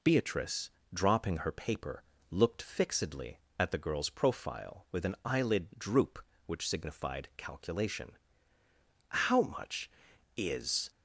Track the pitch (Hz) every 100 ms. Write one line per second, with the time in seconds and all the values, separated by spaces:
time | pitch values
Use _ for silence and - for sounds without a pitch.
0 | - - - - 67 - - _ _ 87
1 | 95 110 101 82 - - - 107 73 67
2 | _ _ _ 90 113 - - - 139 -
3 | 87 67 60 - _ - 90 80 82 73
4 | 73 - 139 - - - - - _ 90
5 | 90 - 120 131 120 104 85 - 98 127
6 | - - - _ - 82 - 85 78 -
7 | 69 67 69 - - 71 - 85 107 -
8 | - - _ _ _ _ _ _ _ _
9 | _ - - 254 85 - - - - -
10 | - _ _ - 92 64 60 - - _